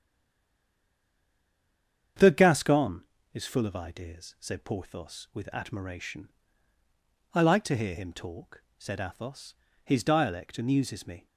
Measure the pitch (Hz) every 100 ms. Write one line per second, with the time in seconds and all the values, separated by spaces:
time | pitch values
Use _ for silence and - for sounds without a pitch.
0 | _ _ _ _ _ _ _ _ _ _
1 | _ _ _ _ _ _ _ _ _ _
2 | _ - 196 - 185 147 - 147 120 85
3 | - _ _ 117 - 135 107 92 85 -
4 | 85 82 - _ - 98 - 101 82 92
5 | 80 - - 107 98 - 101 104 92 90
6 | - - 104 _ _ _ _ _ _ _
7 | _ _ _ 180 165 202 - 127 107 82
8 | 90 - 92 85 - - _ _ - 101
9 | 92 - 120 139 - _ _ _ - 135
10 | 131 156 127 87 82 - 120 139 127 104
11 | - 87 _